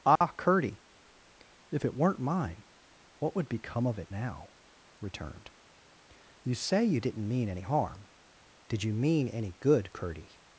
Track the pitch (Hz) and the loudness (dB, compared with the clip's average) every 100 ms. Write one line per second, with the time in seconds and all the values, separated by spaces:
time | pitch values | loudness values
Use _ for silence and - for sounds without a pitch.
0 | 147 156 170 - - 190 123 104 - - | 6 6 4 2 2 4 2 -6 -18 -20
1 | - - - - - - - 147 127 120 | -20 -20 -20 -20 -20 -20 -6 -2 -2 2
2 | 175 196 131 180 107 85 - - - - | 2 2 -2 -2 -2 -6 -18 -20 -20 -20
3 | - - 151 196 147 113 - 123 123 107 | -20 -4 -2 -2 -2 -6 -4 -2 -2 -2
4 | 80 98 120 - - - - - - - | -8 -6 -6 -8 -16 -20 -20 -20 -20 -12
5 | 101 - 76 - - - - - - - | -12 -8 -10 -12 -18 -20 -20 -20 -20 -20
6 | - - - - 127 120 - 190 233 135 | -20 -20 -20 -8 -4 -4 0 2 4 2
7 | 120 110 104 127 110 90 92 147 98 95 | 0 -2 -2 0 0 -4 -2 -2 -2 -8
8 | 104 - - - - - - 110 107 107 | -18 -20 -20 -20 -20 -20 -6 -2 0 0
9 | 139 160 127 117 104 - 139 147 98 - | 2 2 0 -2 -6 0 4 4 2 -8
10 | 90 78 - - - | -8 -8 -14 -20 -20